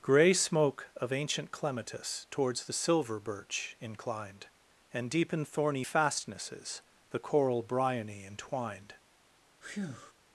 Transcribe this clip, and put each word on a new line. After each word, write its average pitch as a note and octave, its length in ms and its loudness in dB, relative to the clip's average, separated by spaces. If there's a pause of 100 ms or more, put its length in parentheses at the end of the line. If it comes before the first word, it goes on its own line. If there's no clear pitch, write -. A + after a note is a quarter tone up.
Grey D3+ 300 8
smoke D#3 640 2
of B2 160 -2
ancient D3 380 -2
clematis - 800 -6
Towards B2+ 360 0
the - 60 -8
silver C3+ 460 2
birch G2+ 600 -8
inclined, G#2+ 680 -8 (480)
And B2 160 -2
deep D#3+ 220 2
in D#3+ 120 0
thorny C#3+ 400 0
fastnesses - 1000 -2 (280)
The - 100 -2
coral C3 420 2
bryony A2+ 640 -2
entwined. G#2 680 -6 (1400)